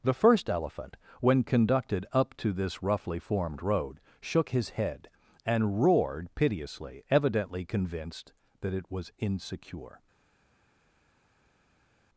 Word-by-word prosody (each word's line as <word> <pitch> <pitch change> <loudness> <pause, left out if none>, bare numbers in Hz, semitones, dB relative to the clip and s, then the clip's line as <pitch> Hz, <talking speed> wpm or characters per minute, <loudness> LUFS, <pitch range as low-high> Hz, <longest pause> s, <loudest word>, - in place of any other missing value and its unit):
The 130 +1 +3
first 220 - +6
elephant, 85 -2 -5 0.2
when 130 +1 +5
conducted 115 -5 +2
up 130 0 +2
to 110 -3 -1
this 95 -1 -4
roughly 95 -3 -1
formed 85 -9 -3
road, 100 +1 -1 0.2
shook 165 -1 +1
his 125 -5 0
head, - - -4 0.4
and 110 -1 +1
roared 85 - +3
piteously, 80 - -3
evidently 110 -11 +2
convinced 85 -5 -5 0.3
that 95 -1 -3
it 95 -1 -5
was 95 -3 -7
insecure. 100 -5 -7
100 Hz, 115 wpm, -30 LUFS, 90-125 Hz, 0.4 s, first